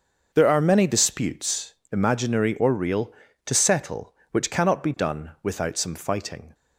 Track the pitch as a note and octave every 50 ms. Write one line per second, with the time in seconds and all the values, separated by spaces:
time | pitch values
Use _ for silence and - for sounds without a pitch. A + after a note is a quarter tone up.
0 | _ _ _ _ _ _ _ D#3 D3+ C#3 D3+ D3+ D#3 E3+ F#3+ G#3 G3 D3+ B2 A2+
1 | - - - - A#2+ D#2+ - - - - - - - - _ _ _ _ - G2
2 | G2+ A2 B2 A#2 B2 A#2 A#2 A2 G#2+ A2 A2 - A2 C3 C3 G2+ F2+ F2 F#2+ G#2
3 | A2+ - - - - _ _ _ _ - C3 - - - F#3+ D3+ - - - G#1+
4 | - - _ _ _ _ - A#2 - - - - E3+ F#3+ D#3+ - - D#3 C#3 -
5 | F#2 D#2 D2+ D2+ D#2 D#2+ - _ - G2+ - - F2 E2 - - - F2+ D#2+ -
6 | - - G2 G#2 - - - D#2+ D#2+ D#2+ - _ _ _ _